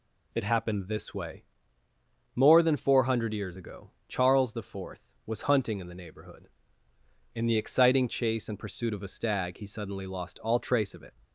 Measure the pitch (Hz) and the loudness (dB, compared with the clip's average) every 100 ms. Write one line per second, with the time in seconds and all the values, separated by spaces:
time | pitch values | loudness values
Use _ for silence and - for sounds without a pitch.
0 | _ _ _ 120 104 117 - 104 95 107 | _ _ _ -4 0 0 0 -4 -2 -4
1 | - 98 82 - _ _ _ _ _ _ | -4 -6 -6 -10 _ _ _ _ _ _
2 | _ _ _ - 139 165 160 147 - 135 | _ _ _ 4 6 8 6 2 4 4
3 | 123 123 113 104 95 90 85 - - _ | 4 2 0 -2 -4 -6 -12 -14 -16 _
4 | _ - 127 135 127 117 - 98 82 - | _ 2 4 4 2 -4 -8 -8 -8 -12
5 | _ _ - 110 - 143 120 104 87 90 | _ _ -6 -4 2 2 2 -4 -6 -10
6 | 87 78 87 - 92 _ _ _ _ _ | -12 -14 -16 -18 -20 _ _ _ _ _
7 | _ _ _ 117 117 113 - - 127 131 | _ _ _ -2 2 2 0 4 4 4
8 | 127 - 117 110 - 104 104 - 120 104 | 0 -2 -2 -2 -6 -8 -6 -4 -2 -2
9 | 95 - 113 101 90 90 98 - 101 98 | -6 -4 -2 -2 -4 -6 -8 -6 -6 -6
10 | 95 95 87 - 110 120 - 120 104 82 | -4 -6 -6 -6 0 0 2 0 0 -6
11 | - _ _ | -16 _ _